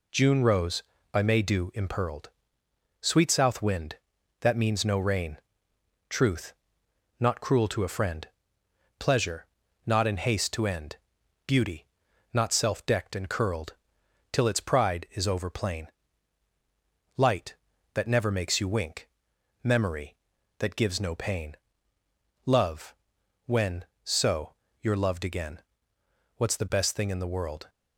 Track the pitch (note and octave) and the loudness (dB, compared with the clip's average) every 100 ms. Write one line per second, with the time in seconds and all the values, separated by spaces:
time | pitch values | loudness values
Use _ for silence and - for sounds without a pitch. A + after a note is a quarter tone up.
0 | _ - C3+ C#3 A#2+ G2 F2 - _ _ | _ 2 4 6 4 4 0 -6 _ _
1 | _ G#2 G#2 A2+ G2+ G2 F2+ - G2 - | _ 0 4 2 2 0 0 -4 -4 -4
2 | F2 D2 - _ _ _ _ _ _ _ | -4 -6 -16 _ _ _ _ _ _ _
3 | - E3 E3+ - C3 - G#2 F#2 D#2 - | 0 2 2 4 2 2 -2 -2 -6 -14
4 | _ _ _ _ A#2+ A2+ A2 G#2 A2 G2 | _ _ _ _ 0 2 0 2 0 0
5 | G2 F#2+ E2 D2+ _ _ _ _ _ _ | 0 -2 -4 -10 _ _ _ _ _ _
6 | _ - B2 E2 - _ _ _ _ _ | _ 0 2 2 -10 _ _ _ _ _
7 | _ _ A#2 - - C3 G#2+ - F#2 - | _ _ 0 0 0 2 2 -2 -4 -2
8 | G2+ D#2+ - _ _ _ _ _ _ _ | -4 -4 -14 _ _ _ _ _ _ _
9 | - B2+ G2 E2 _ _ _ _ - A2 | 0 2 0 -6 _ _ _ _ 0 2
10 | A2 G2 B2+ G#2 - - G#2+ F2 D2+ - | 2 0 0 0 -2 -2 -2 -2 -10 -18
11 | _ _ _ _ - C3+ A2 D#2 _ _ | _ _ _ _ 0 2 2 -6 _ _
12 | _ _ _ A#2+ A2+ - A2+ G2 - G#2 | _ _ _ -2 0 0 0 -2 -2 -2
13 | - G2+ F#2+ - G#2+ E2 D#2+ - _ _ | -2 -10 -6 -2 0 -2 -8 -18 _ _
14 | _ _ _ - A#2 - - C3+ G#2 F2 | _ _ _ 0 0 0 0 2 2 -2
15 | - - F#2+ F#2 F2+ - G#2 E2 D#2 _ | -6 -4 -2 -2 -4 -4 -4 -4 -10 _
16 | _ _ _ _ _ _ _ _ _ _ | _ _ _ _ _ _ _ _ _ _
17 | _ - B2+ F#2 - - _ _ _ - | _ 2 2 2 -6 -20 _ _ _ -6
18 | G#2 A#2+ G#2 G2 F2 - F#2+ A2 D#2+ - | 0 0 2 -2 -2 -2 0 -2 -4 -10
19 | - _ _ _ _ _ A#2+ A#2+ G2+ D#2 | -20 _ _ _ _ _ 2 2 2 -4
20 | D2 _ _ _ _ _ G#2 - G#2+ F#2 | -10 _ _ _ _ _ -6 0 -2 0
21 | F#2 E2 - F#2 D#2 - _ _ _ _ | -4 -4 -4 -6 -6 -16 _ _ _ _
22 | _ _ _ _ - B2+ F2+ D#2 - _ | _ _ _ _ 2 2 2 -4 -16 _
23 | _ _ _ _ - A#2+ G2+ F2+ - _ | _ _ _ _ -2 0 0 -4 -12 _
24 | - - A#2 E2 D2 _ _ _ A2 G2+ | -4 0 2 0 -4 _ _ _ -2 2
25 | G2 F2 F#2 F2+ D#2 D2+ _ _ _ _ | 0 0 -6 -6 -8 -12 _ _ _ _
26 | _ _ _ _ A#2 - G2+ G2+ F#2 - | _ _ _ _ -2 -2 0 0 0 -2
27 | G2+ F#2 F2+ F2+ E2 D2+ - _ _ | -2 -2 -2 -4 -4 -8 -14 _ _